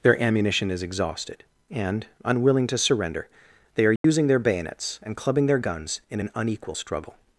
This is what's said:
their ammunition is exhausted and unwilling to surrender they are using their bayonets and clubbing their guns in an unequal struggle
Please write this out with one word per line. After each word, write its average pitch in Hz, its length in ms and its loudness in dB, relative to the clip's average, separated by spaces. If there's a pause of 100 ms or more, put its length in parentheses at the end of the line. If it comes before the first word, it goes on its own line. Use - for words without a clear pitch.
their 120 180 4
ammunition 107 500 0
is 90 100 -4
exhausted 90 600 -6 (260)
and 107 380 -4 (180)
unwilling 127 420 4
to 123 100 -2
surrender 87 500 0 (480)
they 110 100 4
are 107 60 6
using 156 360 4
their 131 120 4
bayonets 92 640 -2
and 110 120 -10
clubbing 139 300 0
their 139 140 2
guns 85 420 -6 (100)
in 107 100 -4
an 101 180 -4
unequal 110 400 -6
struggle - 440 -8 (220)